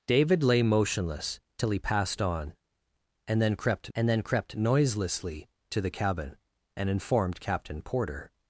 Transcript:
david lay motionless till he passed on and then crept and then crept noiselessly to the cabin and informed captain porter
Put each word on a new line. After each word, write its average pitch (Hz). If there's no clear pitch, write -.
david 151
lay 123
motionless 104
till 117
he 101
passed 104
on 80
and 113
then 107
crept -
and 117
then 113
crept -
noiselessly 107
to 107
the 92
cabin 85
and 98
informed 98
captain 80
porter 90